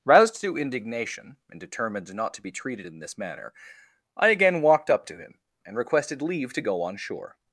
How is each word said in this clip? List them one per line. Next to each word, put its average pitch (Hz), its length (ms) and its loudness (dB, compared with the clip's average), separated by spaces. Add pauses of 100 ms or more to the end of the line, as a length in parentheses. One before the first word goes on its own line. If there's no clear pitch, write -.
Roused 208 360 8
to 185 160 -4
indignation, 120 800 -6 (120)
and 85 100 -18
determined 98 540 -6
not 107 220 -6
to - 60 -18
be 95 100 -10
treated 101 360 -8
in 80 140 -14
this 78 180 -14
manner, 80 360 -10 (640)
I 214 140 4
again 185 320 4
walked 156 280 6
up - 180 2
to 85 100 -16
him, - 220 -20 (260)
and 95 100 -14
requested 143 460 -2
leave 151 320 -4
to 147 80 -6
go 95 200 -2
on 90 160 -6
shore. 92 420 -12 (140)